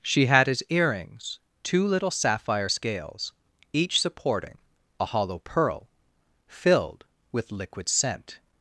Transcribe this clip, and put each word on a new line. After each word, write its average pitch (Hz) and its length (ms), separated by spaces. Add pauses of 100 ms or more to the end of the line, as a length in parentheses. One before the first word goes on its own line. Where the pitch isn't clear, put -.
She - 240
had 131 220
as 131 220
earrings 131 680 (240)
two 185 220
little 190 260
sapphire 107 580
scales, - 640 (400)
each 165 260
supporting - 580 (420)
a 98 60
hollow 95 360
pearl 131 500 (580)
filled - 580 (260)
with 117 200
liquid 95 380
scent. - 500 (220)